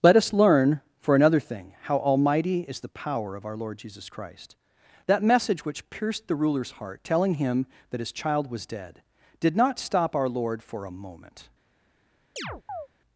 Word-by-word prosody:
Let 175 +1 +10
us 220 -1 +5
learn, 150 -9 +6 0.2
for 145 0 +3
another 155 +3 +7
thing, 100 -8 -12
how 145 - 0
almighty 145 +6 +2
is 135 -6 -9
the - - -12
power 115 -10 -6
of 100 - -14
our 110 0 -7
Lord 110 -2 -8
Jesus 105 -1 -14
Christ. - - -14 0.5
That 200 +2 +3
message 215 -7 +3
which 145 -4 -8
pierced 220 0 -5
the - - 0
ruler's 145 -4 -1
heart, 95 -4 -13
telling 175 +2 +1
him 130 -3 -1 0.2
that 125 - -6
his 115 - -6
child 150 -3 -2
was 115 -6 -8
dead, - - -13 0.4
did 165 0 +1
not 250 +3 +3
stop 175 -4 -1
our 135 - +1
Lord 115 -2 -4
for 100 - -10
a 95 - -11
moment. 90 -2 -17
140 Hz, 175 wpm, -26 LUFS, 115-170 Hz, 0.5 s, Let